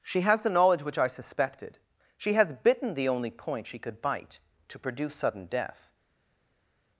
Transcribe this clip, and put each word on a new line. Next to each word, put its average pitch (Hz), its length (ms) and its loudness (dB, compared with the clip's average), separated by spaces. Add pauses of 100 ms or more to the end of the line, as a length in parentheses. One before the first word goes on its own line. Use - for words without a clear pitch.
She - 180 -2
has 214 200 2
the 226 80 0
knowledge 180 340 6
which 143 140 -4
I 131 100 2
suspected: - 720 -6 (380)
she 208 160 -2
has 202 200 4
bitten 226 400 2
the 135 160 0
only 123 220 0
point 120 360 -6
she - 140 -14
could 110 220 -10
bite - 380 -6 (280)
to - 120 -16
produce 143 360 -6
sudden 104 300 -2
death. - 440 -6 (1120)